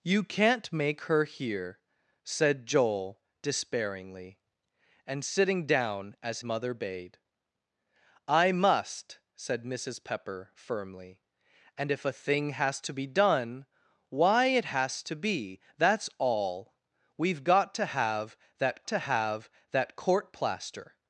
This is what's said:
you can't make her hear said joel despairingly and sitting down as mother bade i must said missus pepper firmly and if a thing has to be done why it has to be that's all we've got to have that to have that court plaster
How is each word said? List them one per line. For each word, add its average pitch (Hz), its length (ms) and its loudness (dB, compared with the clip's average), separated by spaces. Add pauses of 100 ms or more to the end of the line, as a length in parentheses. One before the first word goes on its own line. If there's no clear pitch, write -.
you 190 200 2
can't 214 500 0
make 147 280 -2
her 156 240 2
hear 98 540 -6 (440)
said 143 420 0
joel 107 560 2 (220)
despairingly 95 960 -6 (680)
and 139 180 -6
sitting 185 440 2
down 107 560 0
as 117 180 -6
mother 120 320 -4
bade 92 440 -8 (1080)
i 170 260 4
must 180 680 0 (180)
said 117 300 -6
missus 127 320 -8
pepper 95 560 -8
firmly 95 680 -10 (560)
and 143 160 -2
if 139 140 -2
a 135 80 0
thing 147 360 0
has 139 300 -2
to - 140 -10
be 135 120 -4
done 135 600 2 (420)
why 196 380 4
it 262 180 2
has 135 380 -2
to - 140 -8
be 151 440 -4 (160)
that's 202 400 2
all 101 600 -2 (420)
we've 156 260 0
got 175 300 4
to 220 100 -2
have 110 540 -2 (180)
that - 300 -2
to 214 100 -2
have 113 540 -2 (180)
that - 300 -2
court 190 340 0
plaster - 640 -6 (140)